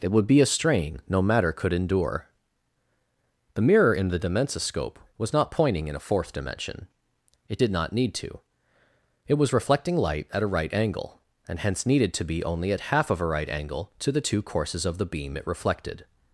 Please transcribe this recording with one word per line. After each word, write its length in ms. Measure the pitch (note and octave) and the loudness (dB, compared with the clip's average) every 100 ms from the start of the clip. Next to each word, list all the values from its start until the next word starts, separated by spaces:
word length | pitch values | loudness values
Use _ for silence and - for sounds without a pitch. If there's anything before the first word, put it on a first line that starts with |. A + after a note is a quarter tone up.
It 100 | F#2+ | 4
would 160 | A2 G#2+ | 2 6
be 140 | C#3 | 6
a 60 | C3+ | 6
strain 560 | - D#3+ A#2+ D2+ D#2+ - | 2 2 2 0 -8 -2
no 120 | F#2+ | 2
matter 280 | F#2+ A#2 E2+ | 4 2 2
could 220 | - F#2+ | 0 -2
endure..." 540 | F2 F2+ F#2+ D#2+ D#2 - _ _ _ _ _ _ _ _ _ _ _ _ - | 0 0 0 0 -4 -10 _ _ _ _ _ _ _ _ _ _ _ _ 0
The 60 | |
mirror 320 | A#2 G#3+ D3 | 4 6 6
in 160 | F#2 F#2+ | 4 0
the 100 | F2 | 0
dimensoscope 800 | F2+ G2 C#3+ G2 - E2 A#1+ - - - | 0 0 0 -4 -4 -4 -6 -8 -20 -8
was 160 | A2+ | -2
not 160 | D3+ - | 0 0
pointing 380 | - D3+ F2 D2+ | 2 2 2 -4
in 80 | D2 | -8
a 100 | - | -2
fourth 260 | G2+ E2 | -2 -2
dimension. 560 | - C2 - - - - _ _ _ _ _ _ | -8 -8 -8 -10 -12 -16 _ _ _ _ _ _
It 100 | G#2+ | 0
did 140 | A#2+ | 2
not 220 | F#2 D#2+ | 2 0
need 200 | G#2+ B2+ | 0 -2
to. 240 | - - - _ _ _ _ _ _ _ _ - | -4 -10 -14 _ _ _ _ _ _ _ _ -2
It 80 | |
was 180 | D3 C#3+ | 2 4
reflecting 440 | B2 - C#3+ - F3 | 2 2 0 2 0
light 300 | F2 D2+ - | 0 -2 -4
at 100 | G2 | -2
a 40 | G#2 | 0
right 260 | F2 D#2+ | 0 0
angle, 480 | G#2 A2 - - _ _ _ - | 0 0 -2 -8 _ _ _ -10
and 120 | E2+ | -4
hence 280 | G#2+ F#2 A#2+ | -2 -2 2
needed 260 | C#3 G2+ | 2 2
to 100 | - | -2
be 180 | D#2 E2 | -4 -4
only 300 | E2 E2+ F#2 | -2 -2 -2
at 180 | F#2+ - | -2 0
half 180 | D3 D#3+ | 0 2
of 120 | F2+ | 0
a 40 | |
right 240 | E2 D2+ D2+ | 0 -2 -2
angle 440 | D2 D2 C#2+ G#2 _ | -6 -6 -8 -8 _
to 120 | - | -2
the 100 | C#3+ | -2
two 220 | - G#2 | 0 -2
courses 420 | - E2+ D2 F2 | -2 -4 -2 -4
of 120 | F2+ E2 | -4 -4
the 80 | |
beam 320 | E2 D#2+ C#2 C#2 | -4 -4 -6 -6
it 100 | - | -6
reflected. 580 | E2+ G2 F2 - - - _ _ | -2 -2 -2 -6 -12 -18 _ _